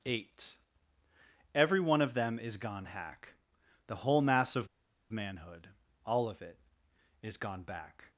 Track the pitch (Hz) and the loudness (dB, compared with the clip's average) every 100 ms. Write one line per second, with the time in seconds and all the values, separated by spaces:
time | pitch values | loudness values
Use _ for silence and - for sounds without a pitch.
0 | 131 117 - - - - _ _ _ _ | -2 -4 -6 -14 -14 -14 _ _ _ _
1 | _ _ - _ _ 147 156 190 170 151 | _ _ -20 _ _ 4 6 6 4 4
2 | 143 120 117 113 113 110 113 98 95 98 | 4 0 -2 -2 -6 -8 -8 -8 -10 -10
3 | 82 71 - _ _ _ _ _ - 104 | -10 -14 -20 _ _ _ _ _ -12 -4
4 | 131 147 139 127 127 127 107 _ _ _ | 4 4 6 6 4 0 -4 _ _ _
5 | _ 110 101 92 82 85 92 101 _ _ | _ -6 -6 -8 -12 -16 -20 -20 _ _
6 | - 120 117 95 85 - _ _ _ _ | -2 0 0 -6 -14 -18 _ _ _ _
7 | _ _ 107 107 107 92 90 87 78 - | _ _ -12 -8 -8 -8 -8 -10 -12 -20
8 | - | -20